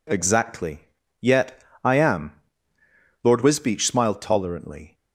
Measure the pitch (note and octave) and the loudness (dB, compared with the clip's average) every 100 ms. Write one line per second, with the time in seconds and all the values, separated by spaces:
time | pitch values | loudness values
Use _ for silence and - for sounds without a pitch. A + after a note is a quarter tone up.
0 | - G#2 F2 A2+ A2+ - E2+ C#2+ _ _ | -4 -4 0 0 0 -8 -10 -10 _ _
1 | _ _ A#2 C3 - - _ _ B2+ C3 | _ _ 2 2 0 -10 _ _ 0 2
2 | D#3 F2+ D2+ _ _ _ _ _ _ _ | 2 0 -6 _ _ _ _ _ _ _
3 | _ _ A#2+ A#2+ C3 D3 B2+ G2 - B2+ | _ _ 2 4 4 2 -4 -2 -2 0
4 | A2+ G2+ - G#2+ F#2 E2+ C#2 D2 D#2 _ | 0 -2 -2 -2 0 -8 -12 -16 -20 _
5 | _ | _